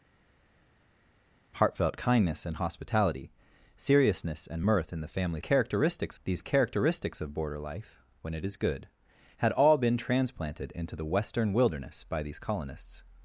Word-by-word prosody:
Heartfelt - - +1
kindness 105 -11 +2
and - - -5
hospitality, 95 -11 -1 0.5
seriousness 95 - +3
and 85 +4 -4
mirth 100 -7 +2
in 80 -3 -6
the 75 - -9
family 85 -4 -3
characteristics, - - +1
these 90 -2 +1
characteristics - - +1
of 75 -1 -7
border 75 -1 -4
life, 75 +9 -10 0.2
when 80 - -7
it 80 - -6
is 100 +1 -4
good, - - -3 0.5
had - - +2
all 150 +2 +7
been 120 -3 +2
transplanted 125 - -2
into 85 0 -7
the 80 - -6
western 100 +5 0
wilderness 110 - 0
by 80 -2 -3
these 75 -1 -8
colonists. 70 -1 -7
85 Hz, 140 wpm, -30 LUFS, 80-110 Hz, 0.5 s, all